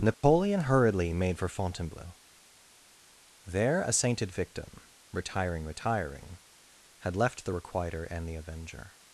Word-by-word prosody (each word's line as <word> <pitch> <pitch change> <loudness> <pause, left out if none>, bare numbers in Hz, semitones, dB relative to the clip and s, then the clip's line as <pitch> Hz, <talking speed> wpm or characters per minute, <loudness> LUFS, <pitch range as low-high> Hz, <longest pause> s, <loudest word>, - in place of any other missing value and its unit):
Napoleon 160 - +5
hurriedly 115 - +4
made 90 0 0
for 95 - -2
Fontainebleau: 90 -2 -6 1.3
there 115 - +2
a 120 - -1
sainted 115 -4 +3
victim, - - -7 0.3
retiring 90 -4 -3
retiring, 80 -2 -4 0.6
had - - -4
left - - +1
the 95 - -3
requiter 85 -2 -5
and 85 -1 -7
the 80 0 -8
avenger. 80 +1 -13
90 Hz, 120 wpm, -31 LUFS, 85-115 Hz, 1.3 s, Napoleon